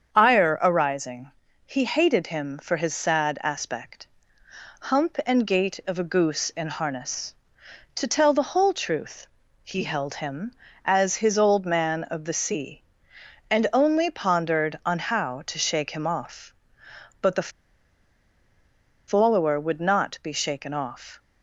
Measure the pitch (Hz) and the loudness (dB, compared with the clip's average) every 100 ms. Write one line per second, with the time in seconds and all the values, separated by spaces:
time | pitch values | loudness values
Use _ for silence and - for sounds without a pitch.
0 | _ 214 226 240 165 156 180 170 143 139 | _ 6 6 6 4 4 2 4 0 -2
1 | 131 123 131 _ _ _ _ 269 254 - | -8 -12 -16 _ _ _ _ -2 0 2
2 | 339 226 - 160 143 143 - 165 160 - | 4 2 0 -6 -6 -10 -4 -2 -2 -2
3 | - 160 151 147 151 143 - 117 - - | 0 2 0 -2 -4 -6 -8 -10 -10 -20
4 | - _ _ _ - - - - - 269 | -20 _ _ _ -20 -20 -20 -16 0 0
5 | 330 - - 254 208 190 190 - - 180 | 2 -2 0 0 2 0 0 -4 -8 -6
6 | 175 185 165 147 - - 156 147 151 127 | 0 2 2 0 -6 -6 -8 -4 -4 -4
7 | 127 - - _ _ _ - - _ - | -8 -8 -10 _ _ _ -20 -20 _ -8
8 | 247 - 302 294 269 359 392 - - 156 | -4 4 4 4 2 2 2 2 -4 -4
9 | - - - _ _ _ - 190 151 147 | -4 -18 -20 _ _ _ -8 -6 -4 -4
10 | 139 - 147 139 226 _ - - - 190 | -6 -6 -8 -6 -10 _ -20 -8 0 2
11 | 190 - 220 202 214 202 180 170 160 160 | 2 2 0 4 4 4 2 0 0 -2
12 | 160 165 156 156 - 160 131 135 _ _ | -6 -8 -6 -6 -4 -6 -6 -14 _ _
13 | _ - - - _ 220 214 254 302 311 | _ -20 -20 -20 _ 2 2 4 4 2
14 | 339 - 196 175 165 160 156 156 - 175 | -2 -2 0 2 2 0 0 -4 -4 -4
15 | - 226 143 127 - - - 156 143 156 | -2 -2 -2 -6 -10 -6 -2 -2 -4 -4
16 | 156 165 - - - _ _ _ - - | -4 -4 -6 -18 -20 _ _ _ -20 -20
17 | - _ 190 185 - - _ _ _ _ | -20 _ 0 0 -6 -14 _ _ _ _
18 | _ _ _ _ _ _ _ _ _ _ | _ _ _ _ _ _ _ _ _ _
19 | - 202 226 214 156 147 156 156 175 196 | -2 2 4 4 2 0 -2 -2 0 0
20 | - - 160 143 - 139 143 147 127 - | 0 -8 -10 -6 -6 -6 -6 -6 -6 -10
21 | - - _ _ | -20 -20 _ _